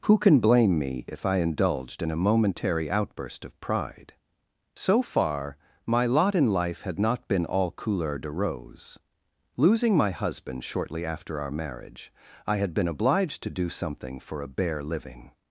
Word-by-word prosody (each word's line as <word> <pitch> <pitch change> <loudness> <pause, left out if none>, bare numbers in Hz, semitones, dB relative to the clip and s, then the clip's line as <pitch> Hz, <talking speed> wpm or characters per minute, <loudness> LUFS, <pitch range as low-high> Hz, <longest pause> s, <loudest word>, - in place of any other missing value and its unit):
Who 215 0 +8
can 200 -9 +7
blame 110 -6 +5
me 65 -3 -4
if - - -6
I 95 0 +2
indulged 80 -6 -1
in 85 - -1
a 80 - -2
momentary 90 -4 +1
outburst 105 +2 -3
of - - -16
pride? - - -4 0.6
So 220 +7 +3
far 70 - -1 0.3
my 120 +1 +2
lot 155 +11 +4
in 145 - +4
life 90 -2 -1
had 90 -5 -6
not 110 +4 0
been 95 -5 +1
all 95 0 0
couleur 85 -8 -2
de 75 +1 -7
rose. 80 -8 -6 0.6
Losing 215 - +5
my 115 -11 +4
husband 65 -6 -5
shortly 80 +2 -4
after 80 -1 -6
our 70 -1 -5
marriage, 75 -4 -8 0.4
I 105 +1 +1
had 100 -4 -1
been 90 +1 +1
obliged 130 - +1
to - - -4
do 90 -1 -2
something 75 -7 -6
for 75 +2 -8
a 70 - -7
bare 75 +3 -2
living. 65 -5 -8
90 Hz, 170 wpm, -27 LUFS, 75-115 Hz, 0.6 s, Who